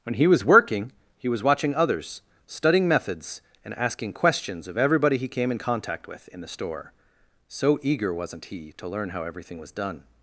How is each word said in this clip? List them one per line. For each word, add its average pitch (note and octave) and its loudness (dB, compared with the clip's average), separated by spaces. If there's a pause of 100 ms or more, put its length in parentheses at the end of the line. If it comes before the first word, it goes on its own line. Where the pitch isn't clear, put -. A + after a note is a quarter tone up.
When A#2 -4
he C#3 4
was F3+ 6
working, B2+ 6 (260)
he B2+ -4
was A2+ -2
watching C#3+ 2
others, B2+ -2 (260)
studying F3+ 2
methods, G2+ -2 (220)
and G#2+ -10
asking A2+ -4
questions G2 0
of F2+ -6
everybody C#3 2
he B2+ -4
came B2 -2
in A#2 -4
contact A2 -4
with F2 -16
in F2+ -14
the E2 -12
store, D#2+ -10 (560)
so D3 2
eager A2+ 0
wasn't E2+ -8
he D#2 -12
to - -12
learn G2 -6
how F2+ -6
everything E2+ -10
was D#2 -14
done. F#2+ -6 (200)